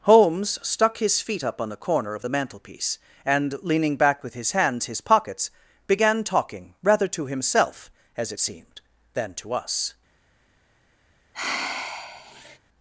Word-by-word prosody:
Holmes 205 -2 +7
stuck 225 0 +2
his 210 -3 +3
feet 205 -9 -4
up 125 - -4
on 115 - -4
the 105 - -9
corner 110 - -2
of 105 - -11
the 125 - -5
mantelpiece, 130 -7 -3 0.3
and, 140 0 +1
leaning 155 -4 +1
back 145 0 +4
with 125 -2 -11
his 120 -2 -1
hands 135 -11 +2
his 115 - -5
pockets, 220 -1 +2 0.4
began 215 +2 +4
talking, 95 - -2
rather 205 0 +5
to 160 -5 -4
himself, 130 -2 +1 0.3
as - - -4
it - - -7
seemed, - - -4 0.3
than - - -4
to - - -9
us. - - -2
150 Hz, 140 wpm, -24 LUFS, 125-205 Hz, 0.4 s, Holmes